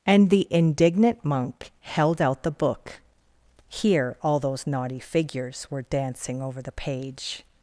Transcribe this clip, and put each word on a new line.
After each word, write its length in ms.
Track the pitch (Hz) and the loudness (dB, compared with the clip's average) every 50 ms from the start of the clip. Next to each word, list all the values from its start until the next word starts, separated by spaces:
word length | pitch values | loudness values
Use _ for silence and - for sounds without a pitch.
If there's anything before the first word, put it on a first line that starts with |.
| _ | _
And 240 | 196 196 202 202 185 | 6 6 6 8 6
the 180 | 202 196 - - | 6 4 4 2
indignant 680 | 165 170 165 160 147 - 160 170 170 196 226 233 226 - - | 2 4 4 4 4 4 4 4 6 4 2 2 2 0 -2
monk 480 | 147 143 131 123 117 - _ - - _ _ | -2 -2 0 -2 -4 -8 _ -20 -20 _ _
held 400 | _ - - 160 151 156 170 160 | _ -6 0 2 2 2 2 2
out 220 | 165 131 135 - - | 2 0 0 0 -4
the 80 | 165 | -6
book 500 | 147 _ 160 135 117 - _ - - - _ _ _ _ _ _ _ _ _ _ _ - _ _ | -4 _ -2 -2 -2 -4 _ -20 -20 -20 _ _ _ _ _ _ _ _ _ _ _ -20 _ _
here 480 | - - - 214 190 151 127 123 - _ - | -8 -2 2 2 2 2 2 -2 -6 _ -2
all 160 | 151 147 143 | 0 0 0
those 260 | 135 139 135 131 - | 0 -2 -4 -4 -4
naughty 340 | 151 143 131 127 127 131 127 | -4 -4 -2 -4 -6 -8 -10
figures 680 | - - - 165 160 139 - 131 127 123 127 - - - | -12 -2 -2 -2 -2 -2 -6 -8 -8 -8 -12 -14 -12 -10
were 140 | 143 139 123 | -10 -10 -6
dancing 580 | _ - 139 135 131 123 - - - 127 131 | _ -4 -2 -2 -4 -8 -10 -10 -8 -8 -8
over 200 | 135 135 127 131 | -8 -8 -10 -10
the 100 | 131 131 | -14 -12
page. 720 | _ - - 151 135 127 135 135 131 - - - - - - _ _ _ | _ -8 -8 -6 -6 -6 -8 -12 -12 -12 -12 -12 -12 -12 -16 _ _ _